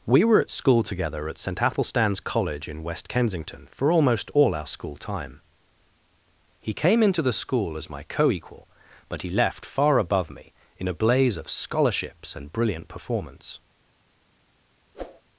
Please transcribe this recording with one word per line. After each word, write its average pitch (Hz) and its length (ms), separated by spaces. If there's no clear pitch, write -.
We 214 160
were 226 160
at - 100
school 120 320
together 78 480
at 78 80
Saint - 240
Athelstan's 117 580
College 82 480
in 78 140
West 80 260
Kensington 95 640
for 143 220
almost 139 420
all 127 220
our 76 100
school 78 300
time. 71 460
He 110 140
came 220 300
into 190 180
the 131 120
school 92 440
as 76 120
my 73 140
co 151 280
equal, - 360
but 85 120
he 90 80
left 98 340
far 143 360
above 92 320
me, - 220
in 95 100
a 92 60
blaze 117 440
of 76 120
scholarships - 840
and 71 180
brilliant 107 340
performance. - 760